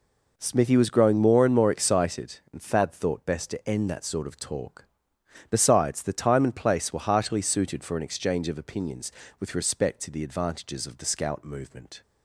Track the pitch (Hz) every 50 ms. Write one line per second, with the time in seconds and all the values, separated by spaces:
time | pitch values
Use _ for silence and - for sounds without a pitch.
0 | _ _ _ _ _ _ _ _ - - - 123 120 117 127 123 120 107 - 117
1 | 113 107 107 107 107 110 113 120 127 127 127 120 110 104 - - - - 104 92
2 | 87 85 - - - - - - _ _ - 85 - - - 104 98 85 - -
3 | - 87 76 - _ - 87 82 - - - - _ - 107 107 107 95 85 -
4 | - - - 80 71 71 - _ - - 76 69 62 - _ - _ _ _ _
5 | _ _ _ _ _ _ - - - _ - 113 - - 120 98 78 71 - -
6 | - 98 95 - - 117 120 131 139 127 - - - 117 95 85 - - - 78
7 | - - 101 107 104 - 113 104 98 - - 104 95 - - 67 - - 85 82
8 | 78 - - - - 95 90 87 82 82 80 73 76 - - 104 92 78 65 64
9 | - - - - - - _ _ 98 - - 87 85 - - _ 104 87 - _
10 | - - 76 78 78 69 - 90 87 85 80 - - - 73 65 64 71 60 -
11 | 78 - - - 80 76 73 - - 76 71 69 67 - - - 62 _ - -
12 | _ _ _ _